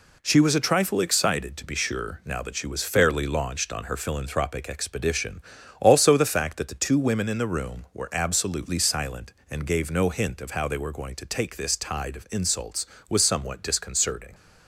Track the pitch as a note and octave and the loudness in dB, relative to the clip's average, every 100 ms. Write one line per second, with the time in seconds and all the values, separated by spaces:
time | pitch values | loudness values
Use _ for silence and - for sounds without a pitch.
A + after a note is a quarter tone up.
0 | - - - D3+ D3+ D3 - F3 F#3+ G3+ | -20 -10 4 6 6 4 2 2 2 0
1 | F3+ - - D2+ C#2 C#2+ - D2+ - B1+ | 2 2 2 0 -4 -12 -8 -4 -4 -4
2 | A1 - - B1+ - - C2+ C#2 - G#2 | -6 -10 -8 -8 -6 -8 -6 -6 0 4
3 | E2+ D2 C#2+ D2+ C2 C2+ - A1 - C2+ | 4 4 0 -2 -2 -6 -6 -6 -6 -6
4 | - D2 C2+ - C#2 B1+ - C#2 - - | -4 -4 -2 -2 -2 -4 -8 -8 -8 -2
5 | D#2+ D#2 - F#2 - - - - A2 D3 | 0 0 -4 -10 -18 -20 -20 4 8 10
6 | - C#3+ D3 - D#2 - D#2 - - C#3 | 8 6 4 2 -2 -4 -8 -4 2 2
7 | C3 A2 G#2+ G#2+ A#2 E2 B1+ A#1+ B1+ - | 4 0 0 -2 -2 -2 -4 -10 -14 -12
8 | C2+ E2 E2+ F2 G2 D#2+ B1+ F2 - D2+ | -6 -2 0 0 0 -4 -4 0 0 0
9 | C#2 B1 A#1+ _ _ D2+ D2 E2+ D2+ E2+ | -4 -8 -14 _ _ -8 0 0 0 2
10 | F#2 D#2+ E2+ B1+ C2+ D#2+ D2+ C#2+ D2 C#2 | 2 2 -4 -4 -8 -4 -2 -4 -6 -8
11 | C2+ C2+ C#2+ - G#2+ - C#2 - - D2+ | -10 -10 -8 -4 -4 -4 -4 -4 -4 -6
12 | C2+ C2+ - G#2+ F#2 - A1+ - - - | -6 -10 -6 -2 0 -2 -4 -8 -10 -14
13 | - G#2+ - D#2+ C2+ B1+ - - - B1+ | -2 2 4 2 -2 -8 -4 -4 -2 0
14 | - B1 - - - - | 0 -2 -10 -20 -20 -20